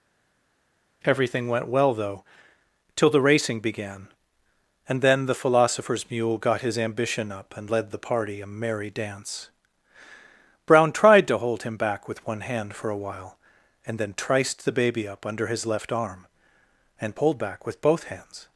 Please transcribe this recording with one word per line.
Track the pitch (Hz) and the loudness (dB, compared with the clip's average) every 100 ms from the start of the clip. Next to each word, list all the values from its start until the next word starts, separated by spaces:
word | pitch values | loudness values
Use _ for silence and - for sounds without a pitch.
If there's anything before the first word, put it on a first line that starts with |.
| _ _ _ _ _ _ _ _ _ _ | _ _ _ _ _ _ _ _ _ _
Everything | - 131 123 131 120 | -2 0 0 0 -2
went | 120 120 | -2 0
well, | 127 139 | 2 2
though, | 110 101 98 _ - _ _ _ _ _ - | 2 -4 -8 _ -20 _ _ _ _ _ 2
till | 156 | 4
the | 143 | 6
racing | 135 147 - 113 | 6 4 2 -4
began, | 110 104 101 98 98 _ _ _ _ _ _ _ - | -4 -6 -10 -12 -20 _ _ _ _ _ _ _ -6
and | 131 | 2
then | 131 135 131 | 4 4 2
the | 123 | -2
philosopher's | 131 123 120 - - 113 - | 2 4 4 0 -4 -6 -4
mule | 120 113 110 | -4 -2 0
got | 123 104 | 0 0
his | 120 110 | -2 -2
ambition | 113 107 117 - 107 | -4 -2 -4 -4 -6
up | 98 - - | -10 -14 -14
and | 104 | -2
led | 113 104 | -2 -2
the | 104 - | -10 -4
party | 120 104 101 | -2 -2 -8
a | 101 | -12
merry | 104 113 107 104 | -8 -6 -4 -6
dance. | 107 107 98 104 - - _ _ _ _ - - - - _ _ _ - | -8 -10 -10 -14 -14 -16 _ _ _ _ -20 -20 -20 -20 _ _ _ 6
Brown | 156 160 | 6 6
tried | - 214 208 143 | 6 8 8 6
to | 110 | 0
hold | 120 110 | 0 -4
him | 120 110 | -6 -2
back | 110 101 - | -2 -2 -8
with | 107 - | -10 -8
one | 107 | -8
hand | 98 120 104 - | -6 -6 -6 -8
for | 113 | -6
a | 104 | -6
while, | 101 95 92 - _ _ _ _ - | -8 -10 -16 -20 _ _ _ _ -10
and | 110 | -6
then | 104 98 | -6 -6
triced | - 131 131 - - | 0 2 2 -2 -2
the | |
baby | 123 120 117 104 | 2 0 0 -6
up | 98 107 | -8 -8
under | 107 107 | -4 -4
his | 113 113 | -2 -2
left | 107 - | -4 -2
arm, | 117 110 92 90 _ _ _ _ _ _ _ | -4 -4 -10 -20 _ _ _ _ _ _ _
and | 110 | -8
pulled | - 151 139 | 0 0 0
back | 104 95 | -6 -6
with | - - | -10 0
both | 147 165 | 2 2
hands. | - 92 - - - | -4 -14 -14 -20 -20